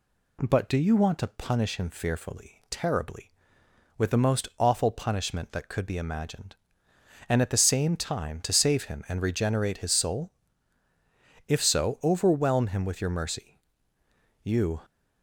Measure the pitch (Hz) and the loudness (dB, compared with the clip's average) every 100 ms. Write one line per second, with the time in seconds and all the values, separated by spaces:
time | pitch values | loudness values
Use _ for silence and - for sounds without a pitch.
0 | _ _ _ - 127 127 - 135 175 220 | _ _ _ -6 2 2 2 0 4 4
1 | 202 170 113 - - 120 107 - 87 - | 4 2 -6 -8 -2 0 0 -2 -6 -4
2 | 85 82 - - - _ _ - 175 113 | -4 -4 -8 -14 -18 _ _ -4 -2 -2
3 | - - - _ _ _ _ _ _ - | -2 -12 -18 _ _ _ _ _ _ -2
4 | 110 120 131 131 - _ 120 120 120 - | 2 4 4 2 -4 _ 2 4 0 0
5 | - 101 - 87 85 87 - - 92 87 | -2 -2 -2 -6 -6 -8 -6 -6 -4 -4
6 | 82 78 78 - 95 - _ _ _ _ | -4 -6 -8 -12 -18 -20 _ _ _ _
7 | _ - - 120 123 - - 131 151 170 | _ -20 0 2 2 2 2 2 0 -2
8 | - 127 78 78 - - 143 143 - 71 | -4 -4 -4 -6 -2 2 4 2 -2 -10
9 | - 90 92 90 107 110 104 - 90 - | -6 -2 -2 0 0 0 -2 -4 -2 0
10 | 87 104 175 _ _ _ _ _ _ _ | 0 -4 -6 _ _ _ _ _ _ _
11 | _ _ _ - - 147 - 80 95 - | _ _ _ -20 -2 2 2 2 0 0
12 | 156 180 196 151 143 131 113 98 95 90 | 0 4 4 4 2 2 2 0 -2 -2
13 | 92 87 80 - - _ _ _ _ _ | -2 -2 -4 -8 -12 _ _ _ _ _
14 | _ _ _ _ 101 117 90 80 - _ | _ _ _ _ -2 0 0 -4 -10 _
15 | _ _ | _ _